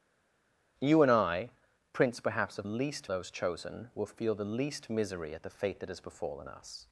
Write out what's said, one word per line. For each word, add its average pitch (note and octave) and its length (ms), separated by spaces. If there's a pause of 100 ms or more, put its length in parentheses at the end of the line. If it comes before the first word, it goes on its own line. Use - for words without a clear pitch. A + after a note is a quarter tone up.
(800)
You D#3 220
and C3+ 80
I, G2+ 400 (420)
prince, B2+ 280
perhaps G#2+ 400
of G2+ 80
least A#2+ 460
those F#2 260
chosen F2 640
will G#2+ 100
feel A2 300
the G2+ 80
least A#2+ 460
misery F#2 440
at D#2+ 100
the F#2+ 60
fate F#2+ 300
that F#2 120
has F2+ 100
befallen C#2+ 480
us. - 440